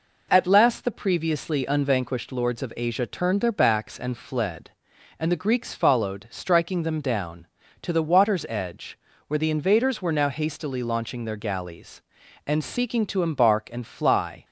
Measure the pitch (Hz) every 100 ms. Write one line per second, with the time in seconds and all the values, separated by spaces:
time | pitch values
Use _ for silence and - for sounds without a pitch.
0 | _ _ _ 185 175 202 240 - - -
1 | 196 175 160 151 - 147 135 147 139 131
2 | 123 123 - 127 123 120 123 123 120 113
3 | 120 - 180 196 233 214 123 107 - -
4 | 127 120 - 127 101 82 - _ _ _
5 | - _ 165 170 208 233 - - 156 127
6 | 101 98 - - - 170 170 185 160 156
7 | 135 110 87 85 85 _ _ _ - 160
8 | 156 175 202 185 - 110 90 87 - -
9 | _ _ _ 147 156 156 165 214 262 247
10 | 175 156 143 135 156 - 147 131 117 117
11 | 117 123 113 107 107 95 90 85 - -
12 | _ _ - - - 151 - - 240 240
13 | 208 196 165 147 117 107 - 120 117 -
14 | 147 113 87 - _